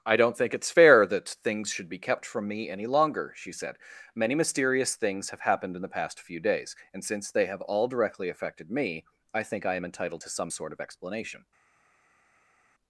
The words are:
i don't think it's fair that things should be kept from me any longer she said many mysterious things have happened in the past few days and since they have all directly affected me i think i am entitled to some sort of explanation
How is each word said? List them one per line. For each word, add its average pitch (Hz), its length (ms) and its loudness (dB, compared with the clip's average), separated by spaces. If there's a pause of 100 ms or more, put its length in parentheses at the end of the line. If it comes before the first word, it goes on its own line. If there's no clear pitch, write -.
i 110 120 4
don't 117 200 4
think 123 200 -2
it's - 160 -6
fair 135 380 10
that - 220 -2
things 107 420 -4
should 90 180 -8
be 92 100 -10
kept 123 260 -2
from 104 220 -6
me 104 220 -6
any 98 180 -8
longer 135 480 2
she - 160 -14
said - 280 -10 (360)
many 113 220 0
mysterious 131 580 0
things 98 360 -4
have - 100 -14
happened 95 340 -2
in 90 80 -8
the 92 60 -10
past 85 320 -8
few 85 180 -12
days 82 380 -2 (180)
and 95 100 -12
since 104 280 -8
they 101 140 2
have 92 160 -10
all 104 260 0
directly 107 400 -2
affected 82 420 -10
me 101 340 -4 (300)
i 110 80 -2
think 104 240 -6
i 92 80 0
am 90 100 -4
entitled 87 380 -8
to - 100 -16
some 87 220 -6
sort 78 220 -10
of - 80 -14
explanation - 680 -10 (1400)